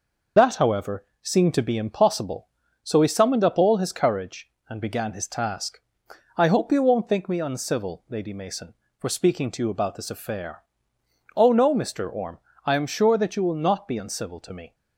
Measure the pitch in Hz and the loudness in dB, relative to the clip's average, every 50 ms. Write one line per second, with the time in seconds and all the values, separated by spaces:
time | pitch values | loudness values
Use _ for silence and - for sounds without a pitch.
0 | _ _ _ _ _ _ _ 202 233 254 - - 151 117 104 101 95 - 101 101 | _ _ _ _ _ _ _ 6 6 6 4 2 2 2 2 0 -2 -6 -8 -8
1 | _ _ _ _ _ - - 185 180 170 - 143 117 120 117 113 107 107 - - | _ _ _ _ _ 0 2 4 4 4 2 0 0 0 -2 -2 -2 -6 2 4
2 | 220 214 - - 110 90 85 - _ _ _ _ _ _ _ _ _ - - 156 | 4 4 4 -2 -8 -8 -8 -10 _ _ _ _ _ _ _ _ _ 2 4 4
3 | 156 156 - - 220 240 269 233 196 175 - - 185 202 226 196 185 180 - - | 4 4 4 4 4 4 4 2 2 2 2 4 4 4 4 2 0 -4 -2 0
4 | - 123 107 95 92 92 - - - _ _ _ _ _ 110 107 110 107 107 117 | 0 2 2 0 -6 -10 -14 -20 -20 _ _ _ _ _ -10 -8 -6 -6 -4 -4
5 | 113 107 90 98 - - - - 117 107 98 - - - - _ _ _ _ _ | -6 -6 -8 -10 -12 -8 -6 -6 -4 -4 -6 -8 -10 -12 -12 _ _ _ _ _
6 | _ _ - _ _ _ _ - 170 160 185 233 - - 285 277 262 254 247 233 | _ _ -20 _ _ _ _ 0 2 4 4 2 2 0 0 2 4 4 2 2
7 | 233 - 208 196 185 - 180 175 160 143 131 127 - - 147 123 101 92 82 - | 2 -2 -2 -2 -2 -4 -4 -4 -4 -4 -6 -6 -4 -4 -2 -2 -2 -6 -8 -10
8 | _ _ 127 110 95 104 98 98 95 92 - - - 87 - _ _ _ _ _ | _ _ -8 -8 -8 -8 -10 -10 -12 -12 -12 -12 -14 -16 -20 _ _ _ _ _
9 | - 131 - - - 180 175 - 143 117 - - 120 110 101 - 104 98 - - | -6 -6 -4 2 2 2 2 2 -6 -6 -4 -4 -4 -4 -2 -2 -4 -4 -4 -10
10 | - - - - - - 113 95 87 82 - - _ _ _ _ _ _ _ _ | -12 -12 -12 -12 -10 -10 -8 -8 -8 -10 -12 -14 _ _ _ _ _ _ _ _
11 | _ _ _ _ _ - _ - 220 247 240 226 254 294 302 214 123 - - - | _ _ _ _ _ -10 _ 4 4 6 6 6 4 4 2 0 -2 -4 -6 -6
12 | 98 92 - 107 95 85 90 _ _ _ _ _ _ 143 139 143 147 139 - - | -8 -6 -6 -8 -8 -8 -10 _ _ _ _ _ _ -2 0 0 -2 -4 -2 2
13 | 214 220 226 220 214 190 - 208 190 175 165 156 151 180 202 196 - - 127 104 | 2 2 4 2 0 -4 -2 -2 -2 -2 -2 0 0 0 0 0 -4 -6 -6 -6
14 | 95 104 - - 113 87 87 85 - - 95 87 85 - _ _ _ _ _ | -6 -8 -8 -8 -8 -8 -10 -16 -14 -14 -14 -14 -14 -18 _ _ _ _ _